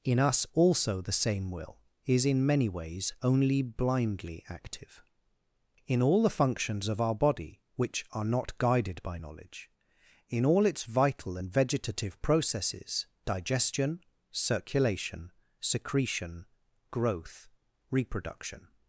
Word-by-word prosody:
In 125 -2 +1
us 135 -1 +6
also 160 - +5
the 95 - -9
same 100 -2 +2
will 85 -3 -13 0.2
is 125 0 +3
in 135 -1 +2
many 140 -5 +2
ways 90 +1 -2
only 135 +1 +2
blindly 115 -9 -3
active: - - -12 0.8
in 125 -2 0
all 170 - +4
the 215 - +2
functions 110 -7 -1
of 110 +1 -3
our 115 -1 0
body 105 - -1 0.2
which - - -3
are 110 - -6
not 120 +4 -3
guided 120 -7 0
by 90 -3 -8
knowledge, 80 -2 -15 0.6
in 120 +1 -1
all 190 +8 +4
its 180 - +2
vital 120 -6 -1
and 95 +1 -8
vegetative 125 -4 -2
processes, 145 - +1 0.2
digestion, 130 - +1 0.3
circulation, 95 -9 0 0.3
secretion, 90 -9 -1 0.4
growth, 115 -9 -5 0.4
reproduction. 130 -4 -6
120 Hz, 120 wpm, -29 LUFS, 95-135 Hz, 0.8 s, us